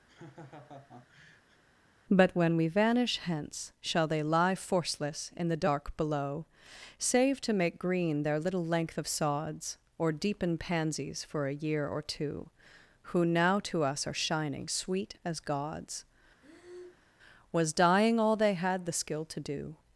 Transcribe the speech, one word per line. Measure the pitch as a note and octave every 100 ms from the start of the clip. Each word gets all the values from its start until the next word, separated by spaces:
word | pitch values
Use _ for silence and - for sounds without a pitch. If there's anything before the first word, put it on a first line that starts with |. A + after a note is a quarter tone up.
| _ - D#3+ - C#3+ D#3 C3 C#3 - B2 _ - - - _ _ _ _ _ _ -
But, | F#3+ F#3
when | F3 E3 E3
we | D#3+
vanish | F3+ A3 A#3+ A#3+ -
hence, | F3+ D#3 - - - _
Shall | - F3 D#3+
they | D#3
lie | D3+ D#3+ F3+
forceless | F#3+ - F#3 - - D3 D3 - -
in | E3+
the | E3
dark | D#3+ C#3+ - -
below, | D#3 D3 C#3 D3 - _ - - - -
Save | - B3 C4+ C4+
to | -
make | G#3 E3+ -
green | F3+ F#3 E3+ D3
their | D3 D3+
little | F3 F#3
length | E3 E3 E3 -
of | D#3
sods, | - D3+ C#3+ D#3+ D#3 - - _ -
Or | E3
deepen | D3+ G3+ G#3 F3+ E3
pansies | - E3+ D#3 D3+ C#3+ -
for | - D#3 C#3
a |
year | D3 D#3 D3+ C#3+
or | C3+
two, | - - D3 - - _ - - - _
Who | - F3+ E3+
now | E3+ F3 G3+
to | - E3+
us | C#3 C#3+ D#3
are |
shining | C#3 - D#3+ D3+ C3+ E3
sweet | - - F#3+ G#3 -
as | F3 D#3
gods? | - C#3+ D3 E3 - - - _ _ _ C#4 E4+ F4+ F4+ F4+ _ _ _ - - _
Was | E3+ D#3+
dying | - F3 F#3 A3+ A#3
all | G#3+ A3
they | G#3+
had | F#3 F#3 F#3
the | E3+
skill | - - D3+
to | D#3+ -
do? | D3 C#3 C#3+ D#3 _